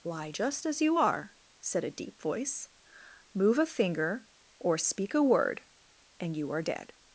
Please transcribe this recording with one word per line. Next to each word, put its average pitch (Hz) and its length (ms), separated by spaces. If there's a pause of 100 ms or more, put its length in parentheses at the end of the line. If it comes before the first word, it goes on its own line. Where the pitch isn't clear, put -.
"Lie 156 280
just 247 360
as 302 160
you 311 140
are," 233 420 (240)
said - 240
a - 60
deep - 320
voice. 196 460 (680)
"Move 208 240
a 320 80
finger 175 640 (320)
or 165 160
speak - 380
a 302 100
word, - 380 (580)
and 165 160
you 147 160
are 156 100
dead." - 300 (220)